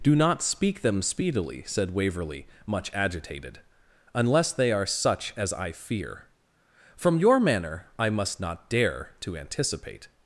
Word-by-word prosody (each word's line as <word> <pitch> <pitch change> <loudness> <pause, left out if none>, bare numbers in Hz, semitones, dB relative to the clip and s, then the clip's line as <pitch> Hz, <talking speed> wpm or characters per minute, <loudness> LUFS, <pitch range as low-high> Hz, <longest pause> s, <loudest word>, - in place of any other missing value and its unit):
'Do 145 +1 +7
not 160 +3 +4
speak 195 0 +1
them 105 -6 +2
speedily,' 95 - -1
said 90 - -2
Waverley, 90 -7 -3 0.2
much - - -4
agitated, 85 -9 -4 0.5
'unless 155 +8 +4
they 130 -7 +2
are 100 -2 +1
such 100 - +1
as - - -1
I - - -5
fear, - - -7 0.7
from 175 -2 +4
your 235 +10 +7
manner, 85 - +1
I 115 -1 +2
must 100 -2 -1
not 85 0 -7
dare 120 0 0
to - - -7
anticipate. - - -5
100 Hz, 145 wpm, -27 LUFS, -, 0.7 s, Do